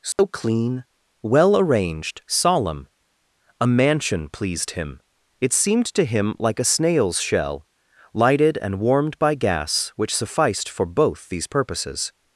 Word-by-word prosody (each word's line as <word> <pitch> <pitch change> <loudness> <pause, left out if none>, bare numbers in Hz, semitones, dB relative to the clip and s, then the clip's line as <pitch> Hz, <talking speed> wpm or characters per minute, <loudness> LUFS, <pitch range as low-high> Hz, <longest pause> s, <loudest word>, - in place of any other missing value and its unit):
So 195 - +1
clean, 120 - -3 0.4
well 155 - +5
arranged, 90 - -1
solemn 70 -4 +1 0.7
a 120 - +1
mansion 125 - +2
pleased 85 +3 -5
him; 75 -7 -9 0.4
it 130 - 0
seemed 225 +4 +3
to 200 -4 +1
him 110 -4 -1
like 115 0 -1
a - - 0
snail's 155 - +3
shell, 70 +1 -2 0.4
lighted 140 +7 +3
and 95 -2 -6
warmed 140 +7 +1
by 150 -1 +2
gas, 85 - -1
which - - -2
sufficed - - 0
for - - -4
both 85 - -1
these 85 -3 -5
purposes. - - -3
115 Hz, 135 wpm, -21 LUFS, -, 0.7 s, well